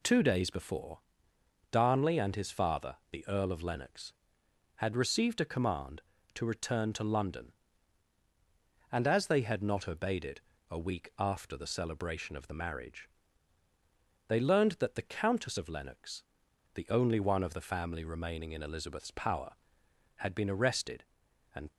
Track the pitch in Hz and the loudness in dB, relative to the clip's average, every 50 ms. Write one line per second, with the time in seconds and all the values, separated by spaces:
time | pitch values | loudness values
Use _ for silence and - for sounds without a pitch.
0 | - - 233 247 185 127 95 92 92 101 - 92 - - 95 - - - 78 - | 6 6 6 8 8 6 4 4 2 0 -2 -6 -6 -4 -6 -6 -6 -10 -14 -16
1 | _ _ _ _ _ _ _ _ _ _ _ _ _ _ - 113 117 123 131 135 | _ _ _ _ _ _ _ _ _ _ _ _ _ _ 4 6 6 6 6 6
2 | 143 160 170 151 104 98 95 104 95 - - - 95 85 78 71 - 65 65 - | 4 4 2 2 2 0 0 -2 -4 -4 0 2 2 2 2 0 -2 -8 -10 -12
3 | _ _ - 76 - - 98 101 98 92 92 80 85 85 82 71 65 - _ - | _ _ -12 -10 -6 -2 0 0 0 0 -2 -4 -4 -4 -4 -6 -8 -12 _ -16
4 | - - _ _ _ _ _ _ _ _ _ _ _ _ _ - 110 110 107 123 | -16 -16 _ _ _ _ _ _ _ _ _ _ _ _ _ -2 -2 0 2 0
5 | 123 - - - 226 240 226 - 120 - - 127 123 113 87 71 69 69 71 - | 0 2 2 2 2 2 2 0 -4 -2 0 0 2 2 2 0 -4 -10 -12 -14
6 | _ _ _ _ _ _ _ - 117 113 110 - - - 127 113 110 110 107 - | _ _ _ _ _ _ _ -4 -2 -2 -2 -4 -2 -2 0 0 0 0 -2 -2
7 | 110 107 107 107 101 95 - 60 58 - - _ _ _ _ _ _ _ _ _ | -2 0 2 2 2 0 -4 -6 -12 -14 -20 _ _ _ _ _ _ _ _ _
8 | _ _ _ _ _ _ _ _ _ _ _ _ _ _ _ _ _ _ - 123 | _ _ _ _ _ _ _ _ _ _ _ _ _ _ _ _ _ _ -2 2
9 | 120 139 170 202 196 - 165 139 117 101 113 95 104 104 101 98 - - 82 78 | 4 4 4 4 2 4 2 2 4 2 0 0 2 2 0 0 0 -4 -4 -4
10 | - 95 98 90 78 69 71 - _ _ _ _ _ _ 82 85 85 95 95 82 | -2 -2 -2 -2 -2 -6 -10 -12 _ _ _ _ _ _ -6 -4 -2 -4 -4 -4
11 | - - _ - 98 98 98 92 - _ 71 69 80 - - - 87 82 80 78 | -8 -14 _ -2 0 0 0 -4 -6 _ -10 -8 -8 -6 -4 -4 -4 -4 -4 -4
12 | 87 82 82 78 - - 80 69 - - 73 78 87 87 76 64 62 64 - - | -4 -4 -4 -4 -6 -8 -8 -10 -10 -10 -8 -6 -4 -4 -4 -6 -8 -12 -16 -18
13 | - _ _ _ _ _ _ _ _ _ _ _ _ _ _ _ _ _ _ _ | -20 _ _ _ _ _ _ _ _ _ _ _ _ _ _ _ _ _ _ _
14 | _ _ _ _ _ - 110 117 123 143 190 202 214 220 165 _ 127 - _ - | _ _ _ _ _ 0 2 2 4 6 6 6 6 4 4 _ -2 0 _ -6
15 | - _ - - - 220 247 - - - - - 80 - 80 73 67 67 - _ | -8 _ -6 0 2 2 2 2 0 -4 -4 -6 -4 -4 -6 -6 -6 -8 -12 _
16 | - - - - _ _ _ _ _ _ _ _ _ _ _ 101 - - 110 120 | -14 -14 -14 -14 _ _ _ _ _ _ _ _ _ _ _ -10 -2 2 4 4
17 | 127 120 113 107 98 101 98 95 90 87 - 92 - - 92 87 87 85 85 82 | 6 6 4 4 4 4 2 2 2 0 -2 -6 -4 -4 -2 -2 -2 -2 -4 -4
18 | 82 80 82 82 85 85 82 80 82 80 80 80 76 76 80 80 - 85 76 69 | -6 -6 -4 -4 -4 -4 -4 -4 -6 -6 -6 -6 -6 -6 -6 -6 -8 -8 -10 -10
19 | - - - - - 113 92 71 65 - - _ _ _ _ _ _ _ _ _ | -12 -10 -10 -4 -2 -2 -2 -2 -4 -10 -14 _ _ _ _ _ _ _ _ _
20 | _ _ _ - - 95 87 - 104 98 98 95 123 131 - - - - - - | _ _ _ -6 -6 -4 -2 -2 -2 -2 0 2 2 2 2 0 -6 -6 -10 -12
21 | - _ _ _ _ _ _ _ _ _ _ - 73 76 _ | -16 _ _ _ _ _ _ _ _ _ _ -12 -12 -10 _